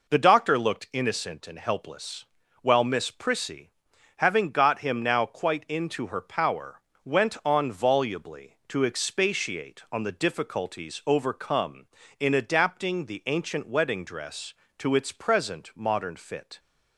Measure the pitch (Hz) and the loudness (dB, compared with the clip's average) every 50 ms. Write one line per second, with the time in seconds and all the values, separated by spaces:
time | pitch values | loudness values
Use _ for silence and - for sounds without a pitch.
0 | _ _ 147 147 123 180 202 233 - - 147 123 113 110 98 - - _ - 131 | _ _ 2 6 8 8 8 8 6 4 2 4 4 2 0 0 -8 _ -4 -2
1 | 127 117 101 - - 92 80 76 - - 82 82 - 120 104 95 - 82 71 69 | -2 -2 -2 -2 -6 -8 -10 -12 -14 -16 -16 -8 -4 -4 -4 -4 -6 -14 -16 -14
2 | - - - - - _ _ _ _ _ _ _ - 127 120 120 120 123 131 123 | -14 -14 -14 -14 -16 _ _ _ _ _ _ _ 2 4 6 6 4 2 0 -2
3 | - - _ _ - 247 247 - - - 80 69 73 _ _ _ _ _ _ _ | -2 -4 _ _ -2 -2 -2 -2 -4 -10 -10 -16 -18 _ _ _ _ _ _ _
4 | _ _ _ - 160 180 185 220 208 156 120 143 135 143 143 - - 139 123 117 | _ _ _ 0 0 2 4 2 0 0 2 4 4 4 2 0 -2 -4 -2 0
5 | 117 120 120 120 117 - - - - 165 156 151 - - 151 160 170 160 - - | 0 2 2 2 2 0 -4 -4 -2 -2 -2 -2 -6 -6 -6 -4 -4 -6 -6 -8
6 | 120 92 - 92 - - - - 165 147 101 78 69 69 - - _ _ _ _ | -8 -6 -6 -8 -8 -6 -4 -2 0 0 -2 -4 -8 -14 -18 -20 _ _ _ _
7 | _ 131 139 185 214 226 - - _ 147 147 147 147 127 104 90 120 127 131 139 | _ 0 2 2 2 2 -2 -4 _ 2 2 2 2 0 -2 2 2 4 4 4
8 | 135 117 95 85 - 82 78 71 69 - _ _ _ - - 139 135 120 - - | 2 -2 -4 -8 -10 -14 -16 -16 -18 -20 _ _ _ -6 0 0 0 0 0 -2
9 | - - - - 190 202 190 - - - 95 80 71 69 _ - - _ - 113 | -6 -4 0 0 0 0 0 -4 -6 -6 -6 -8 -10 -12 _ -20 -14 _ -6 -4
10 | 107 104 92 _ - 170 - - - - - 107 92 87 - 87 82 78 - - | -4 -4 -4 _ -2 -2 -2 -2 -8 -4 -4 -6 -4 -4 -8 -12 -12 -12 -12 -8
11 | _ 143 147 147 127 131 123 _ - - 147 127 95 78 67 67 67 _ _ _ | _ 0 0 2 0 -2 -6 _ -4 -2 0 0 0 -2 -8 -16 -20 _ _ _
12 | - - _ _ 143 139 139 135 120 - 165 160 175 180 - _ 190 185 180 180 | -20 -20 _ _ 0 2 2 0 0 2 2 2 2 2 0 _ -6 -4 -4 -4
13 | 156 113 104 98 _ 127 147 170 165 - - 151 127 - 113 151 165 135 110 92 | -6 -6 -10 -8 _ -4 -4 -4 -4 -4 -6 -6 -6 -2 0 0 0 0 -2 -6
14 | 87 - 87 78 73 73 - - - - - _ _ _ _ - - 139 135 135 | -6 -10 -10 -10 -10 -10 -12 -12 -14 -14 -16 _ _ _ _ -4 -2 2 2 2
15 | 135 - - _ - - 226 202 139 107 90 78 - - _ - 110 110 107 104 | 0 -2 -14 _ 0 2 2 2 2 -4 -10 -12 -14 -20 _ -4 -2 0 0 0
16 | 95 90 82 - - - 98 73 - _ - - _ _ _ _ _ _ _ | -2 -6 -10 -12 -12 -12 -12 -12 -12 _ -20 -20 _ _ _ _ _ _ _